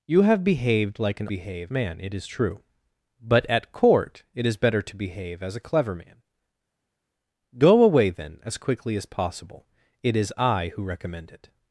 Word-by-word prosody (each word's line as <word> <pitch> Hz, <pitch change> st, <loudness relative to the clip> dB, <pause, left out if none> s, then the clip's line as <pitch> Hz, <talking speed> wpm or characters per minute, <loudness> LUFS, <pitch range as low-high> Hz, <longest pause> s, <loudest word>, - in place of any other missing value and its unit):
You 175 Hz, +6 st, +6 dB
have 215 Hz, -2 st, +4 dB
behaved 115 Hz, -, +1 dB
like 105 Hz, -2 st, -2 dB
an 105 Hz, -, -6 dB
behave 95 Hz, -2 st, -9 dB
man, 120 Hz, -11 st, -4 dB
it 95 Hz, +2 st, -9 dB
is 95 Hz, -, -8 dB
true; -, -, -4 dB, 0.6 s
but 115 Hz, +1 st, +3 dB
at 115 Hz, -2 st, 0 dB
court -, -, +3 dB
it 120 Hz, -1 st, -3 dB
is 115 Hz, -2 st, 0 dB
better 110 Hz, -2 st, +2 dB
to 105 Hz, 0 st, -14 dB
behave 90 Hz, -3 st, -9 dB
as 95 Hz, +4 st, -8 dB
a -, -, -9 dB
clever 125 Hz, -, -1 dB
man. 85 Hz, -, -21 dB, 1.4 s
Go 195 Hz, -, +8 dB
away, 215 Hz, -, +7 dB
then, 80 Hz, -2 st, -11 dB
as 115 Hz, -1 st, -7 dB
quickly 115 Hz, -4 st, -4 dB
as 100 Hz, -, -6 dB
possible; -, -, -8 dB, 0.4 s
it 120 Hz, -2 st, 0 dB
is 105 Hz, -3 st, -1 dB
I 115 Hz, -9 st, +1 dB
who 100 Hz, -, -9 dB
recommend 85 Hz, -3 st, -9 dB
it." -, -, -25 dB
105 Hz, 180 wpm, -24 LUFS, 95-125 Hz, 1.4 s, Go